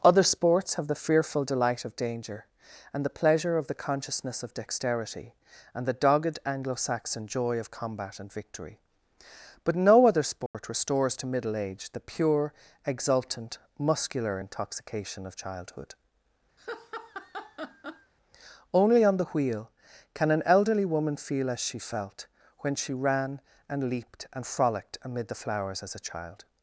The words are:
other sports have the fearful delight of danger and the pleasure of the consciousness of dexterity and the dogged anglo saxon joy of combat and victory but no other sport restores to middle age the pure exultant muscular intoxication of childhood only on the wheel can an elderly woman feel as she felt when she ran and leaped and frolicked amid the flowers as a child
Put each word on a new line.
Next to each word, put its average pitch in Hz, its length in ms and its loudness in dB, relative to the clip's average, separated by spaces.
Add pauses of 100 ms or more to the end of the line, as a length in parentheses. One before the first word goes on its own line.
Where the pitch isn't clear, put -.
other 175 200 8
sports 175 520 2
have 147 120 -4
the 147 80 0
fearful 156 500 2
delight 123 400 0
of 117 100 -10
danger 117 520 -6 (440)
and 143 140 -2
the - 140 -2
pleasure 165 380 4
of 147 100 -2
the 147 80 -4
consciousness - 680 -6
of 117 120 -10
dexterity 117 800 -4 (400)
and 123 100 -4
the 127 80 0
dogged 151 500 4
anglo 135 300 -4
saxon 117 540 -4
joy 120 320 0
of 110 100 -8
combat 104 500 -8
and 98 140 -14
victory - 460 -12 (840)
but 160 120 0
no 208 320 8
other 165 160 4
sport - 440 -8
restores 131 500 0
to 131 100 -8
middle 117 280 -2
age 98 360 -6
the - 80 -10
pure 151 520 0 (320)
exultant 127 760 -2 (180)
muscular 127 640 0
intoxication 98 880 -8
of 95 100 -12
childhood - 600 -12 (2750)
only 220 320 6
on 196 140 4
the 175 100 -2
wheel 120 420 -2 (440)
can 156 160 2
an 156 160 4
elderly 202 400 4
woman 156 300 0
feel 135 340 -2
as 120 100 -6
she - 180 -6
felt 101 460 -8 (360)
when 139 140 -2
she 135 200 -4
ran 135 480 0 (260)
and 135 220 -2
leaped - 420 -6
and 127 140 -8
frolicked 117 560 0
amid 120 260 -6
the - 120 -8
flowers 98 420 -4
as 98 120 -14
a 101 100 -12
child 85 420 -12 (160)